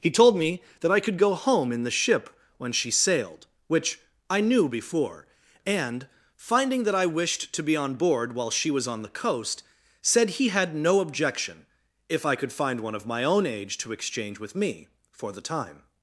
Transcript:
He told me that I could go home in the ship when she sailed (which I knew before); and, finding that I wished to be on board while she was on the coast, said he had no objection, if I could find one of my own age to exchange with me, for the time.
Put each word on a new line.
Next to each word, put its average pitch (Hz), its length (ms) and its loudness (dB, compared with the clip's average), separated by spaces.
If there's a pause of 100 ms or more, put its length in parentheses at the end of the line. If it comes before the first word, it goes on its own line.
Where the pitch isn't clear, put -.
He 175 80 2
told 226 260 8
me 170 260 0 (180)
that 165 120 0
I 202 100 4
could 202 160 -4
go 202 180 4
home 165 380 2
in 120 100 -2
the 120 80 -2
ship - 380 0 (280)
when 123 140 -6
she - 180 -4
sailed 113 580 -2 (200)
(which 160 340 0 (280)
I 196 100 2
knew 214 300 4
before); 113 580 -4 (380)
and, 143 420 -4 (300)
finding 254 480 0
that 202 100 2
I 185 100 2
wished 165 460 -2
to 165 120 -6
be 156 120 2
on 139 200 -2
board 123 380 0
while 117 180 -4
she - 200 -2
was 131 160 0
on 117 140 -6
the 104 80 -12
coast, - 540 -4 (380)
said 233 280 4
he 247 200 0
had 185 240 0
no 165 280 4
objection, 135 640 -4 (420)
if 160 180 -4
I 139 120 2
could 127 160 -4
find 131 260 -2
one 107 160 -6
of 101 100 -8
my 117 200 -2
own 190 200 4
age 104 340 -6
to 113 120 -8
exchange 104 480 -8
with 104 160 -12
me, 165 320 -6 (240)
for 104 220 -10
the 98 80 -14
time. 92 420 -8 (200)